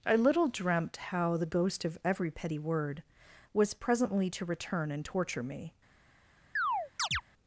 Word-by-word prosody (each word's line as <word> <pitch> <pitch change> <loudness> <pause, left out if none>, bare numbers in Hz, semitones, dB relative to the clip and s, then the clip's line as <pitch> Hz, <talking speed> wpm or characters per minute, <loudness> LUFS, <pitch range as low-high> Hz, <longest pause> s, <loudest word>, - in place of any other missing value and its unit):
I 225 - +5
little 290 +9 +6
dreamt 180 - 0
how 170 -3 0
the 175 - 0
ghost 180 +2 0
of 170 0 -4
every 180 -2 +1
petty 160 0 -5
word 155 0 -2 0.5
was 210 0 +4
presently 225 -7 +2
to 190 - -5
return 170 -2 -2
and 145 +1 -5
torture 180 -9 -2
me. 140 +6 -9
175 Hz, 135 wpm, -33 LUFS, 165-195 Hz, 0.5 s, little